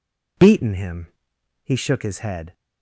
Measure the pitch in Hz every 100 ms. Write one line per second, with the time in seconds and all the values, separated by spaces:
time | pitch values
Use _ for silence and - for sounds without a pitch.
0 | _ _ _ _ 190 214 117 95 95 85
1 | 85 _ _ _ _ _ - 127 - 131
2 | 107 92 110 90 82 _ _ _